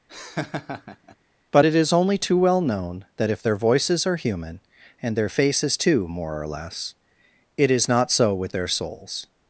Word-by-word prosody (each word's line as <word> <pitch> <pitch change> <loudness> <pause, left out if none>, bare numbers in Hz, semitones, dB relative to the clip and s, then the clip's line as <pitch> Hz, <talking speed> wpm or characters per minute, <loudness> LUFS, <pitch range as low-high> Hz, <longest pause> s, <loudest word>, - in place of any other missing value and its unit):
But 145 +1 +7
it 160 0 +4
is 160 0 +3
only 190 +3 +3
too 180 -1 +1
well 185 0 +4
known 95 - -4
that 110 -2 -1
if 110 - -3
their 110 -2 0
voices 140 - +2
are 180 -2 0
human 85 - -6 0.4
and 115 -3 -4
their 110 -2 0
faces 140 -1 +1
too, 90 - +2
more 80 -3 -7
or 75 - -8
less, 75 +2 -8 0.6
it 140 -3 +3
is 125 -3 +3
not 125 0 +2
so 110 -6 +4
with 95 0 -6
their 90 -2 -4
souls. - - -5
115 Hz, 170 wpm, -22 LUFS, -, 0.6 s, But